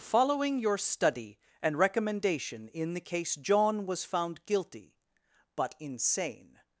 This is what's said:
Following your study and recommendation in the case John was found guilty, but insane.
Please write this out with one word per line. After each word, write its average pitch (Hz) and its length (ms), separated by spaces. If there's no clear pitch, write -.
Following 277 580
your 208 180
study 120 600
and 151 160
recommendation 190 920
in 165 260
the 175 40
case 175 360
John 208 500
was 180 180
found 170 420
guilty, 165 520
but 131 240
insane. 123 800